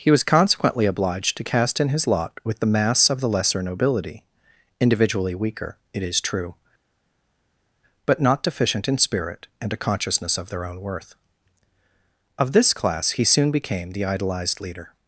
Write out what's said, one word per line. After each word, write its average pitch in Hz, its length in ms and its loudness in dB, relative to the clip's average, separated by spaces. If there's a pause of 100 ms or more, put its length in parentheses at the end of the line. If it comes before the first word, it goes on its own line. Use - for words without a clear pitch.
He - 80 4
was 147 140 6
consequently 156 640 2
obliged 95 500 -2
to - 60 -8
cast 120 360 0
in 143 100 2
his 156 180 -2
lot 87 360 -2
with 113 140 -2
the 110 140 0
mass 107 400 2
of 131 80 -2
the 131 100 0
lesser 95 320 0
nobility, 92 640 -2 (560)
individually 104 560 2
weaker, 104 420 -6 (160)
it 104 80 -6
is 90 180 -2
true, 87 360 -4 (1500)
but - 160 2
not 135 220 4
deficient - 440 -2
in 135 120 0
spirit 87 480 -4 (120)
and 107 140 -4
a 110 40 -6
consciousness - 600 -2
of 92 140 -10
their 90 160 -6
own 90 160 -10
worth. 95 320 -8 (1200)
Of 131 160 0
this 226 220 4
class 82 380 -2
he 117 120 0
soon 143 260 2
became 92 420 -4
the 101 120 -2
idolized 92 560 -2
leader. 87 300 -12 (160)